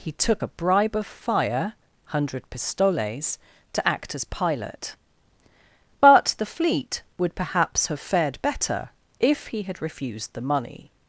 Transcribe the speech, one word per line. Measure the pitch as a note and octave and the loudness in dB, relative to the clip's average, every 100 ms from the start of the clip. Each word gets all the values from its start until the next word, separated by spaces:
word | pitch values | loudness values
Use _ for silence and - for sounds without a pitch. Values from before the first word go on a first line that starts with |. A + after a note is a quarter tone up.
He | D#3+ | -8
took | - - G#3+ | -2 0 0
a | - | -2
bribe | - F3 F#3 A3 | -2 2 4 2
of | G#3+ G#3 | -2 -6
fire | - - G3+ A2+ A#2+ F#3 - _ _ | -8 -2 0 2 0 -2 -6 _ _
hundred | - D3+ D3 C3 _ | -4 -2 -2 -4 _
pistoles | B2 - - G3 E3 G#2+ B2 - - _ _ _ | -8 -8 2 2 2 -4 -4 -8 -8 _ _ _
to | - - | -2 -2
act | D#3 - | -2 -6
as | C#3 | -8
pilot; | - - F3 C3+ G2+ - - - _ _ _ _ _ _ _ _ _ _ | -8 -2 0 0 -6 -10 -16 -16 _ _ _ _ _ _ _ _ _ _
but | C#4 C#4 - - | 8 8 6 -4
the | A3 | -8
fleet | - E4 E3+ - - - - | -2 0 0 -4 -12 -12 -4
would | F3 | -4
perhaps | - E3 F#3 D#3+ - - | -2 -4 0 0 0 -4
have | D3+ | -6
fared | - F3+ D3+ C3+ | 0 0 0 -2
better | C#4+ - - G#2+ A2+ _ _ _ | -4 -2 -4 -4 -6 _ _ _
if | C#4 - - | 2 2 -2
he | A3 | -8
had | F#3+ F3+ | -6 -6
refused | D#3+ - C3 G#2+ - | -8 -6 -8 -8 -10
the | - | -8
money. | C3 C#3+ A#2 - - _ | -2 -2 -2 -14 -20 _